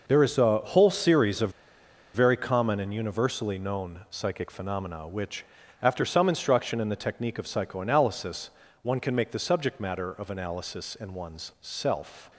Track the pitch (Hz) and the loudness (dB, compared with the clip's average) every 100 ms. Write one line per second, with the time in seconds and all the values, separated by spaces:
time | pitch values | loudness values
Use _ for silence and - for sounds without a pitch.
0 | - 143 135 - 117 107 - 180 202 175 | 4 4 4 4 4 4 4 6 6 6
1 | - 160 104 95 104 - _ _ _ _ | 4 6 4 2 -2 -4 _ _ _ _
2 | _ - 123 120 - 123 117 101 98 104 | _ 2 4 4 2 2 2 0 -2 -4
3 | 110 98 127 - 107 95 95 98 92 87 | -4 0 -2 0 -4 -4 -4 -4 -6 -12
4 | - - 101 - 90 - 95 98 92 80 | -14 -6 -6 -4 -8 -8 -6 -4 -6 -10
5 | 78 101 101 - - - - _ 123 - | -8 -6 -6 -8 -16 -20 -20 _ 0 0
6 | 127 170 185 165 - 123 - 117 107 101 | 2 4 2 2 2 2 2 -4 -2 -2
7 | 113 - 120 110 95 110 95 92 98 147 | -4 -4 -6 -6 -6 -6 -4 -6 0 2
8 | 127 - 92 - - _ - _ 120 131 | 2 0 -8 -8 -14 _ -20 _ -4 -2
9 | 143 123 113 113 - 175 139 - 98 90 | 0 0 -2 -4 -2 0 0 -4 -6 -4
10 | 92 - 101 95 90 87 - 92 - - | -6 -8 -8 -6 -6 -6 -8 -10 -12 -12
11 | 101 92 85 82 - _ - - 143 80 | -10 -10 -10 -12 -16 _ -14 -4 -2 -2
12 | 76 - - | -6 -18 -20